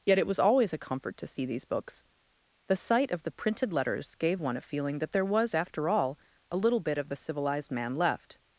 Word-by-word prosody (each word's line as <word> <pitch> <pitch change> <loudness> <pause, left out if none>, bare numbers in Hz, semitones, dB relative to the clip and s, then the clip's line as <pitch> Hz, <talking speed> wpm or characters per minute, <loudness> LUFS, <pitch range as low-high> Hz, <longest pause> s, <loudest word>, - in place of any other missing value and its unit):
Yet 195 -1 +7
it - - +2
was 195 0 -1
always 220 -3 +6
a - - -1
comfort 130 -2 -6
to - - -8
see 135 - -4
these 130 - -5
books; - - -5 0.6
the 190 - +4
sight 235 +7 +3
of 175 -2 -3
the - - -4
printed 215 +1 -1
letters 135 -6 -1
gave 170 +3 +1
one 135 -5 -1
a - - -5
feeling 145 0 -3
that 155 +1 -3
there 190 -1 +3
was, 220 +3 +2
after 160 -1 0
all, 130 -1 +2 0.3
a 180 - -1
little 230 +4 +4
bit 150 -5 -1
of 145 0 -3
the 140 - -3
civilized 145 -1 -3
man 120 -1 -3
left. 175 +4 0
160 Hz, 230 wpm, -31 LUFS, 140-195 Hz, 0.6 s, Yet